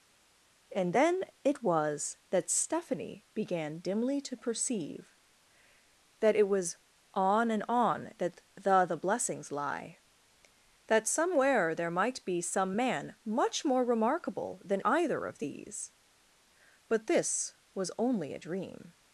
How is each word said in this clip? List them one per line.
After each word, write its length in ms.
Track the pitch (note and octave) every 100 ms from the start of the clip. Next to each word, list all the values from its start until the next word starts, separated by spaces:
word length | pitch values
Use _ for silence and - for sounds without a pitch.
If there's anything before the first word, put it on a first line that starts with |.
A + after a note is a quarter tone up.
| _ _ _ _ _ _ _
And 200 | G3+ F3+
then 320 | A3 D#4+ F#4 - _
it 200 | C4+ C#4+
was 540 | A3 E3 D3+ D3+ - - _
that 200 | F#3 -
Stephanie 760 | - - D#4+ - D#3+ F2 G3+ _
began 440 | - G#3+ F3 D3+ D#3+
dimly 420 | F3+ G#3 B3 C#4
to 160 | C#4 -
perceive 760 | - A3 - A3 D3 - - _ _ _ _ _ _ _ _ _ _ _
that 160 | G#3+
it 140 | G#3 G3
was 280 | G3 F3 - _ _ _
on 340 | G3+ F#3+ G#3 A#3
and 140 | A3 -
on 460 | F3+ F3+ D3+ B2 -
that 240 | F3 - _
the 300 | - G3 F#3+
the 120 | F3 D#3+
blessings 540 | F3 A#3+ - C#3+ D3+
lie, 460 | C#3+ C#3+ - E3 E3+ _ _ _ _ - _ _ _ -
that 200 | A3 A3
somewhere 680 | - E4+ E4 C4+ B3 E3
there 180 | E3 E3+
might 320 | F3 A3 B3+
be 160 | - F3
some 360 | E3+ G3+ F#3+ G3
man 400 | B3+ D#3 D3 -
much 400 | A3 A3+ G#4 -
more 220 | D#4+ B3+ B3
remarkable 720 | A3+ A3 E4 - - - F#3
than 180 | - G3
either 400 | - D4 D#4+ E3+
of 140 | F2+ -
these; 540 | C#3+ - - - - _ _ _ _ _ _ _ - _ _
but 180 | A3+ A3
this 480 | E4+ - - - _ _
was 160 | G3+ F3+ -
only 340 | A#3+ A3+ C#3
a 60 | -
dream. 560 | D#3 F#3 D3 G1+ F3 _ _